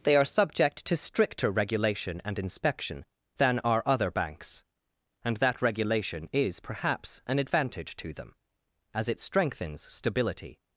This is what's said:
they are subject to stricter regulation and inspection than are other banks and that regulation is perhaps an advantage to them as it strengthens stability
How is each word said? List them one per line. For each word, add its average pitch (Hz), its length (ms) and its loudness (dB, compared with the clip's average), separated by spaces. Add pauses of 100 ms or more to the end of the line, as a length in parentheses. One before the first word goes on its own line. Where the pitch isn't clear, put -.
they 147 120 6
are 139 100 6
subject - 600 2
to 170 120 2
stricter - 540 2
regulation 107 720 0
and 101 140 -2
inspection 95 640 -4 (320)
than 127 220 4
are 113 260 2
other 113 240 2
banks - 540 -4 (600)
and 117 140 -2
that 127 240 2
regulation 107 720 0
is 127 260 0
perhaps - 680 -4
an 139 140 0
advantage 135 580 -2
to 78 160 -8
them 60 220 -12 (580)
as 110 140 -2
it 113 120 -2
strengthens 92 640 -2
stability 104 760 -4 (160)